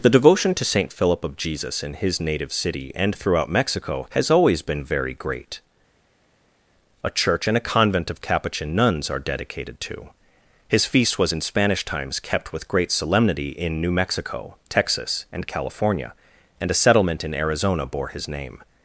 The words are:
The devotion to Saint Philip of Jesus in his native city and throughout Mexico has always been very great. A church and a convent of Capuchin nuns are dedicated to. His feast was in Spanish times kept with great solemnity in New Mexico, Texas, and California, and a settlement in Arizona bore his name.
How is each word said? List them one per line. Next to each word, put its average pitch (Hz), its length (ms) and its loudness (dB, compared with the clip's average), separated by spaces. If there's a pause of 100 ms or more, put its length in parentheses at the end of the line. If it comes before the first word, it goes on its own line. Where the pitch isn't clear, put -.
The - 80 6
devotion 160 460 6
to - 100 -4
Saint 95 260 0
Philip 87 320 2
of 71 140 -8
Jesus 73 460 -6
in 73 100 -8
his 90 260 -2
native 76 320 -4
city 67 440 -6
and 101 200 0
throughout 85 360 0
Mexico 78 600 -2
has 135 200 0
always 151 320 4
been 73 200 -4
very 67 300 -4
great. - 460 -8 (1400)
A - 80 -2
church - 380 0
and 107 80 2
a 117 60 2
convent 98 480 2
of 85 100 -8
Capuchin 82 560 -2
nuns 95 340 2
are 69 100 -4
dedicated 67 600 -8
to. - 280 -10 (580)
His 110 160 4
feast - 340 2
was 87 140 2
in 80 120 -2
Spanish 101 420 0
times 69 340 -6
kept - 340 -4
with - 140 -6
great 90 240 0
solemnity 80 600 2
in 80 300 -4
New 87 120 0
Mexico, - 640 -4 (120)
Texas, - 640 -2
and 85 160 -8
California, 73 680 -2 (460)
and 92 140 -2
a - 80 0
settlement 98 420 4
in 78 120 -4
Arizona 78 520 0
bore 67 220 -6
his - 180 -10
name. 69 320 -10 (260)